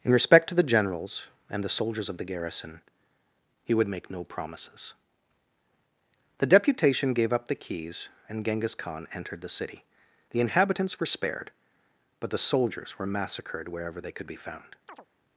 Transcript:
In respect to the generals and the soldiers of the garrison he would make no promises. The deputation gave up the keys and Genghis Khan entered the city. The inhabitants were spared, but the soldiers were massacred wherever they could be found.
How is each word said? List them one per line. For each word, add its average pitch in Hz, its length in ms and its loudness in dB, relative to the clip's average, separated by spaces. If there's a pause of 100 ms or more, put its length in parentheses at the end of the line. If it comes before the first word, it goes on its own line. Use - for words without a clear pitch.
In 120 80 4
respect 123 380 8
to 185 60 -6
the 170 80 6
generals 101 640 0 (200)
and 101 160 -4
the 101 60 -2
soldiers 110 400 -2
of 90 80 -6
the 92 80 -6
garrison 82 560 -6 (800)
he 117 120 0
would 110 120 4
make 95 220 -6
no 90 140 -8
promises. - 720 -10 (1400)
The 135 80 2
deputation 143 680 4
gave 113 180 2
up 120 180 -2
the 139 120 -4
keys 82 480 -8 (180)
and 110 160 -6
Genghis 110 300 -2
Khan 80 400 -10
entered 87 280 -10
the 87 80 -8
city. - 360 -8 (460)
The 117 80 0
inhabitants 190 600 2
were 165 60 0
spared, - 460 -6 (680)
but 92 120 -6
the 101 80 -2
soldiers - 580 -2
were 95 80 -8
massacred 95 640 -6
wherever 85 320 -6
they 82 100 -10
could - 140 -12
be 76 100 -12
found. - 400 -14 (600)